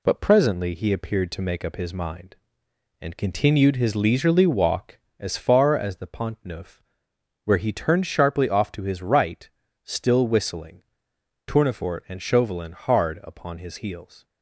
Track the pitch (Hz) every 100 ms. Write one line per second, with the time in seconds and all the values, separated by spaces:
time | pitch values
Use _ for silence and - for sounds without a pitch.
0 | - - - 208 135 90 90 87 104 98
1 | - 101 90 - 92 87 85 - 87 90
2 | 82 80 - - _ _ _ _ _ _
3 | 85 - 101 - 143 147 139 131 120 104
4 | 107 127 165 170 190 113 85 87 - _
5 | _ _ 101 - - 127 143 151 101 92
6 | 92 - 113 113 95 85 - _ _ _
7 | _ _ _ _ - 95 107 - - 175
8 | 190 - 139 143 135 98 107 - 98 90
9 | 90 139 87 - - _ _ _ - -
10 | 123 123 120 110 - 85 80 - _ _
11 | _ _ _ _ - 147 143 113 90 85
12 | - 92 - 120 117 87 82 85 - 117
13 | 82 80 - - 87 85 87 - 107 87
14 | 90 - _ _